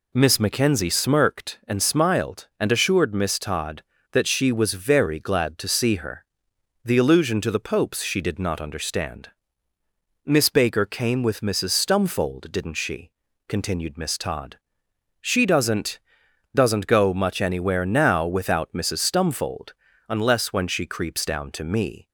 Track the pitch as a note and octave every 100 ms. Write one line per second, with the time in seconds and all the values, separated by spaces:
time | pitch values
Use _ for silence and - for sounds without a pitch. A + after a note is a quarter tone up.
0 | _ B2+ C3+ - G#2 - C#3+ C3 F2 -
1 | - D3+ B2 - - - - G2+ - D3
2 | E3+ D#3+ C#2 - - _ G#2 A#2 - F#3
3 | C#3+ G2+ G2+ - - F2+ D#2 D2+ _ _
4 | _ C3 A2+ - C3 A2+ G#2+ F#2+ G2+ C#3+
5 | F2+ D#2 - F#2+ D#2 D#2+ F#2 - A#2+ F#2+
6 | D2+ B1 _ _ _ _ _ _ A2+ B2
7 | B2+ E3+ C#3 A2 A2+ G2+ - G#3+ C#3 -
8 | - G2+ F2 D#2 F2+ D2+ D2+ D2 - G2
9 | C#2+ A#1+ - _ _ _ _ _ _ _
10 | _ _ - D3 C#3 D3 A#2+ G#2+ G2+ -
11 | A#2 B2+ A#2 - G#2 F#2+ F#2 - - F#3+
12 | G#2 - D2 C2+ D#2+ F2+ E2 D#2 - C#2
13 | - _ _ _ - G#2 G2 F2+ E2 D2
14 | D#2 - - D#2 C2 - _ _ _ _
15 | _ _ - B3 A#3+ D#3 A2+ G#2 - -
16 | _ _ _ _ _ B2+ B2 G#2+ F#2 A2+
17 | G2 F#2 F#2+ - F#2+ F2+ F#2 F#2 F#2 A#2+
18 | D3+ F2 E2+ F#2 - E2+ D#2 F2 - E2
19 | - F3+ F#3 - C#2 B1+ - _ _ _
20 | - G#2+ A2+ A#2 - G#2 F2+ - F2 -
21 | E2 - - D2+ C#2+ - D#2+ A2 E2+ -
22 | _